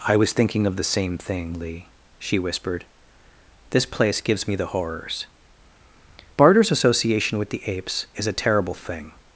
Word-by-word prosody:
"I 105 Hz, -, +5 dB
was 105 Hz, 0 st, +3 dB
thinking 110 Hz, -3 st, +1 dB
of 95 Hz, -1 st, -1 dB
the 90 Hz, -, -3 dB
same 95 Hz, -4 st, -1 dB
thing, 85 Hz, -2 st, -7 dB
Lee," 85 Hz, +1 st, -11 dB, 0.3 s
she 105 Hz, -, -1 dB
whispered. 90 Hz, 0 st, -4 dB, 0.8 s
"This 130 Hz, 0 st, +3 dB
place 110 Hz, -5 st, 0 dB
gives 105 Hz, -3 st, -1 dB
me 100 Hz, -, -1 dB
the 100 Hz, -, -4 dB
horrors. 85 Hz, -4 st, -5 dB, 1.1 s
Barter's 185 Hz, +9 st, +8 dB
association 115 Hz, -6 st, +2 dB
with 105 Hz, -, -4 dB
the -, -, -6 dB
apes 95 Hz, -2 st, -4 dB
is -, -, -3 dB
a -, -, -1 dB
terrible 100 Hz, -5 st, +1 dB
thing." 80 Hz, -4 st, -11 dB
100 Hz, 160 wpm, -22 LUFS, 90-110 Hz, 1.1 s, Barter's